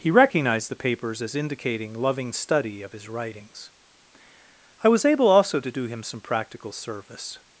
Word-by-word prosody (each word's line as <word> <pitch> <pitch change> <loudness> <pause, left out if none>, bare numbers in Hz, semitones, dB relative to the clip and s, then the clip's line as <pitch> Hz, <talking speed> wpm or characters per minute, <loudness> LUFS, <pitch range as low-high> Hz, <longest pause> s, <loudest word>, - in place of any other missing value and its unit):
He 165 - 0
recognized 155 - +5
the - - -10
papers 115 -2 -3
as 115 +3 -6
indicating 130 -7 -4
loving 130 +1 -2
study 110 -10 -1
of 100 - -13
his 110 -1 -15
writings. 110 -2 -10 1.1
I - - +6
was 230 +4 +5
able 290 -4 +5
also 195 -5 +6
to 130 -1 -7
do 130 0 -5
him 115 -1 -9
some 115 +1 -9
practical - - -5
service. - - -10
120 Hz, 165 wpm, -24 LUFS, 110-150 Hz, 1.1 s, I